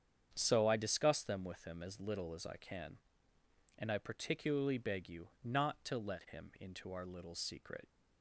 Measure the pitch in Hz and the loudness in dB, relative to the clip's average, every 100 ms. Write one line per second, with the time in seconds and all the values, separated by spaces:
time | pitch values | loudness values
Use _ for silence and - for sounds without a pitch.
0 | _ _ _ - - 117 107 110 107 - | _ _ _ -2 6 8 8 6 4 4
1 | 151 147 - 98 92 87 90 85 87 101 | 4 4 0 -2 -2 -6 -8 -6 -6 -6
2 | 98 101 85 82 - - - 95 78 - | -2 -2 -2 -6 -6 -8 -8 -8 -8 -12
3 | _ _ _ _ _ _ _ - 113 104 | _ _ _ _ _ _ _ -6 0 0
4 | - - - 160 151 147 139 127 113 95 | -2 -8 -2 0 2 2 4 2 0 -2
5 | 87 85 85 _ 117 139 143 - - 127 | -2 -10 -10 _ -2 2 2 -2 -4 -2
6 | 101 90 - 80 85 - 95 92 95 92 | -2 -4 -6 -12 -12 -12 -12 -10 -8 -6
7 | 90 90 85 85 - - - - - _ | -6 -8 -8 -6 -6 -8 -8 -10 -10 _
8 | _ _ | _ _